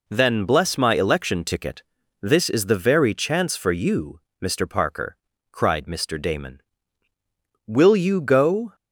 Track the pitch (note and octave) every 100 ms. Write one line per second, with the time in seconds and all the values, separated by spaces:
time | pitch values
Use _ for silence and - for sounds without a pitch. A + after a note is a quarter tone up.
0 | _ G#2+ B2+ A2+ G2 C#3+ F#3 - B2 E2
1 | F#2+ F3 - F2+ D#2+ E2 C#2 - _ _
2 | _ _ G2+ D#3+ - A2+ F#2+ G#2 A2+ D#3
3 | B2+ G2 - D#3+ F3+ - F#2+ F2 C#3 G#3+
4 | D2 C#2+ _ _ F#2 - F#2 G#2+ D#2+ -
5 | A1+ _ _ _ _ - G#2+ D#2 D2 E2+
6 | - D#2 E2+ D2+ C2+ C2+ _ _ _ _
7 | _ _ _ _ _ _ - A2 F3+ G#3+
8 | F3 F#3+ C3+ C3+ D3+ G3+ A3+ _ _